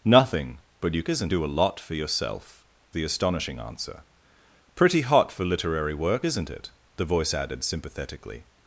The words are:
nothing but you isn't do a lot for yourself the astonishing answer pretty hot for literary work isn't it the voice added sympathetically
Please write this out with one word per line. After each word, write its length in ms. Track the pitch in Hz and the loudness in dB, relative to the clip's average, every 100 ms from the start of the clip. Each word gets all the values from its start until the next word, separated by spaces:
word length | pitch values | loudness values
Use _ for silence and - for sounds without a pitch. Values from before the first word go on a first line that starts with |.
nothing 560 | 110 123 127 82 64 62 _ _ | 8 8 8 -2 -4 -12 _ _
but 140 | 87 | -2
you 100 | 82 80 | -2 -2
isn't 260 | 143 85 | -4 0
do 160 | 90 | 0
a 20 | 76 | 0
lot 340 | 73 95 - | 0 0 0
for 140 | - | -10
yourself 720 | 80 76 - 60 52 - - _ _ _ | -8 -4 -4 -4 -8 -14 -20 _ _ _
the 120 | 85 | -6
astonishing 560 | 78 - 92 87 - 64 | -4 -2 0 -2 -6 -8
answer 440 | 57 - - - - _ _ _ _ _ _ | -12 -12 -12 -14 -20 _ _ _ _ _ _
pretty 280 | - 175 170 | 4 4 4
hot 300 | 127 139 - | 6 4 4
for 140 | - 90 | -2 -2
literary 480 | 90 85 80 76 | 0 0 -2 -2
work 320 | 76 82 120 | -2 0 0
isn't 260 | 170 123 71 | -2 -4 -6
it 220 | 64 - _ _ - | -10 -14 _ _ -6
the 80 | |
voice 280 | 85 85 78 | 0 2 2
added 300 | 73 69 64 | -2 -4 -6
sympathetically 800 | - 80 76 - 69 73 50 57 - _ | -6 -6 -8 -10 -10 -12 -14 -16 -18 _